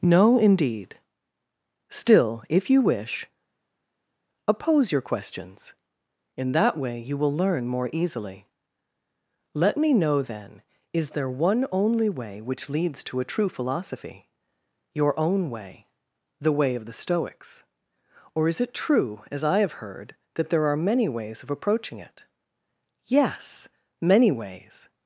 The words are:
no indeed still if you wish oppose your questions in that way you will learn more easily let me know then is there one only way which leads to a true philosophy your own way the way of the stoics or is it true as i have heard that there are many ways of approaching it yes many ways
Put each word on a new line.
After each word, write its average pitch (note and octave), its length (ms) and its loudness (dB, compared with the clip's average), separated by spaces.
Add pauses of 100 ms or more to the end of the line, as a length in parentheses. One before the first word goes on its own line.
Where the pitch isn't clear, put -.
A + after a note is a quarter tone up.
no G3 380 6
indeed D3+ 560 2 (920)
still A#2 640 4
if F#3 220 2
you C4+ 100 6
wish A#2 460 -2 (1200)
oppose B3+ 460 2
your C#3 80 2
questions - 720 -8 (640)
in B2+ 160 -2
that F3 240 2
way B2 220 -4
you C3 180 -6
will C#3+ 180 0
learn D#3+ 320 -2
more B2 240 -2
easily A2 540 -6 (1080)
let F3 240 0
me D4+ 160 2
know D3+ 260 2
then G#2 400 -10 (320)
is D#3+ 180 -2
there C3 320 -4
one A3 280 2
only G#3+ 400 0
way A2 320 -8
which B2+ 260 -6
leads D3+ 360 -2
to B2+ 160 -4
a B2+ 40 -2
true G3+ 240 -2
philosophy B2+ 800 -6 (640)
your D3 260 0
own F3 320 0
way G2+ 360 -12 (540)
the D3+ 120 2
way C#3+ 220 2
of A2+ 100 -6
the A2+ 80 -12
stoics - 720 -6 (680)
or D#3+ 140 2
is E3 120 -2
it B3 140 -2
true C3+ 560 0
as C#3 120 -6
i D#3+ 180 2
have G3 200 -2
heard - 360 -14 (180)
that E3 160 -2
there D#3 160 2
are D3 100 2
many G3+ 320 0
ways A2+ 340 -6
of B2 80 -14
approaching F3 500 -2
it - 240 -20 (840)
yes - 640 -2 (320)
many G3 320 6
ways G#2 580 -10 (160)